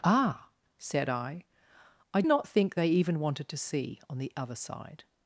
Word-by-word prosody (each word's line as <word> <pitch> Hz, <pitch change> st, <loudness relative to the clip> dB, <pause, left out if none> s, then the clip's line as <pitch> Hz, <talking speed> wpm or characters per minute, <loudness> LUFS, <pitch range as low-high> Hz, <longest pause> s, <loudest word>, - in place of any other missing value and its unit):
'Ah,' -, -, +4 dB, 0.3 s
said 140 Hz, -1 st, -1 dB
I, 130 Hz, +8 st, -4 dB, 0.7 s
'I 195 Hz, -, +5 dB
not 290 Hz, -2 st, +5 dB
think 200 Hz, -3 st, +3 dB
they 170 Hz, -1 st, +3 dB
even 175 Hz, -1 st, +3 dB
wanted 150 Hz, -1 st, -2 dB
to -, -, -7 dB
see 140 Hz, -1 st, -3 dB
on 140 Hz, -5 st, -8 dB
the 135 Hz, 0 st, -6 dB
other 130 Hz, -3 st, -6 dB
side. 115 Hz, -, -9 dB
150 Hz, 170 wpm, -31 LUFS, 135-175 Hz, 0.7 s, I